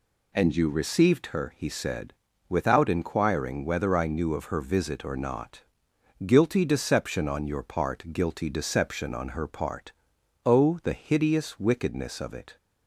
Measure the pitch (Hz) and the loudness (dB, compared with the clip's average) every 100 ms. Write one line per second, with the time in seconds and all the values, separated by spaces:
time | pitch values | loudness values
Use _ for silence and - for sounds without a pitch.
0 | _ _ _ 107 87 82 80 76 73 - | _ _ _ 2 2 2 0 0 -2 4
1 | 175 160 - 69 69 _ 78 - 73 58 | 6 4 -2 -6 -6 _ -8 -4 -6 -6
2 | - - _ _ _ 87 113 123 147 85 | -10 -18 _ _ _ 0 4 4 4 0
3 | - 110 104 85 64 71 71 87 98 90 | 0 0 2 0 -2 -6 -2 0 2 2
4 | 82 78 82 73 - 85 67 92 78 69 | 0 0 0 -2 -4 -6 0 -2 0 -6
5 | 76 65 67 60 58 - _ _ _ _ | -6 -6 -6 -8 -10 -18 _ _ _ _
6 | _ _ 95 127 165 202 156 143 - 120 | _ _ 6 6 6 2 0 0 2 0
7 | - - 73 71 76 71 - - 67 65 | 2 -4 -2 -2 -4 -6 -6 -2 -2 -4
8 | 82 80 85 - 78 73 - 107 85 - | -8 -2 -2 -2 -6 -4 -2 0 -2 -4
9 | 73 60 65 82 76 - 73 - - _ | -8 -6 -8 -6 -8 -6 -6 -6 -14 _
10 | _ _ _ _ 123 123 147 170 - - | _ _ _ _ 4 4 4 0 -4 -6
11 | - 151 156 156 - - 98 123 78 62 | -2 0 2 0 -4 -2 0 0 -2 -4
12 | 64 - 64 62 - - _ _ | -8 -8 -10 -10 -16 -20 _ _